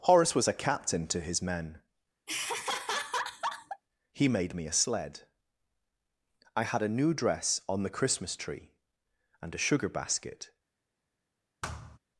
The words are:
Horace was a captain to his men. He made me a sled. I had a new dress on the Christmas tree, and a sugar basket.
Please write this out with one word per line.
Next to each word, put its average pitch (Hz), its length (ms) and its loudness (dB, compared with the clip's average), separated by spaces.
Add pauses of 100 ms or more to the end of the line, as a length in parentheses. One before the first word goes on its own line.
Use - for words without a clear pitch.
Horace 175 280 8
was 120 140 4
a 104 60 2
captain - 560 0
to 90 100 0
his 85 240 -2
men. 82 400 -6 (2250)
He 139 160 4
made 90 240 0
me 85 120 -6
a 80 60 -6
sled. 87 520 -2 (1300)
I 110 80 2
had 110 180 0
a 107 140 0
new 151 180 2
dress 98 540 0
on 98 160 0
the 95 60 -2
Christmas - 480 -2
tree, - 340 -10 (720)
and 82 140 -8
a - 80 -2
sugar 117 240 2
basket. - 680 -6 (1700)